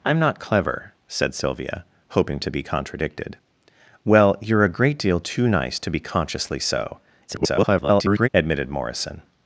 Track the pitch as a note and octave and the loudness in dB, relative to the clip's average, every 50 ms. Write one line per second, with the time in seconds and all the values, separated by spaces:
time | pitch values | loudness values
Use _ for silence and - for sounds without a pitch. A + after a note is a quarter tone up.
0 | - A#2+ D3+ E3 D#3+ C#3+ G#2+ - - - A2 G2+ E2+ C#2 B1 - - - _ _ | 0 2 2 2 2 2 0 -4 -4 2 2 2 2 2 -4 -6 -10 -16 _ _
1 | _ _ - - - C2+ C2+ - - C#2 C2 - B1+ - - F#2 - _ _ _ | _ _ -2 -2 -2 -2 -2 -2 -4 -4 -4 -4 -6 -8 -8 -10 -12 _ _ _
2 | _ _ - G2 F2 C#2+ C#2+ C#2+ - - C#2+ C#2+ C#2 - - C#2+ C#2+ - - D2 | _ _ 0 0 0 0 -2 -4 -4 -4 -4 -4 -4 -4 -4 -4 -4 -6 -6 -6
3 | D2+ D2 _ - - - - _ _ _ _ _ _ _ _ _ _ _ _ _ | -6 -6 _ -10 -10 -10 -12 _ _ _ _ _ _ _ _ _ _ _ _ _
4 | _ G#2+ G#2+ G#2+ G#2 G2 G2 - G#2+ G#2+ A2+ G#2+ G#2 G2 E2+ - B2 C#3+ D3 D3 | _ 6 6 8 8 6 4 0 -2 0 2 4 4 2 2 2 0 0 0 0
5 | - G2 F2 E2+ - - - - B2 A#2+ G#2 E2 B1+ C2 - - - - D#2+ D#2 | 0 0 0 0 -2 -4 -2 0 2 2 2 2 0 -2 -6 -6 -6 -4 -4 -4
6 | - - - F2+ D#2+ - - D#2 - - D2+ C2 - - - B1 A1 - - - | -6 -2 -2 -2 -2 -2 -4 -8 -6 -6 -6 -4 -4 -2 -2 -2 -4 -6 -10 -16
7 | _ _ _ _ _ - - - - - - - G#2+ - G2+ F2+ - - G#2 G2+ | _ _ _ _ _ -12 -6 -4 -2 -2 2 0 2 2 2 2 4 4 2 4
8 | - F#2+ G2+ G#2+ A#2 B2+ - F#2 D2+ D#2+ D#2 C#2+ C2+ C2 C#2+ C#2 A#1+ A#1+ B1 - | 4 2 2 2 2 2 2 2 2 2 -2 -2 -2 -4 -6 -6 -6 -6 -6 -8
9 | - - D#2 D#2+ - _ _ _ _ | -8 -8 -10 -14 -18 _ _ _ _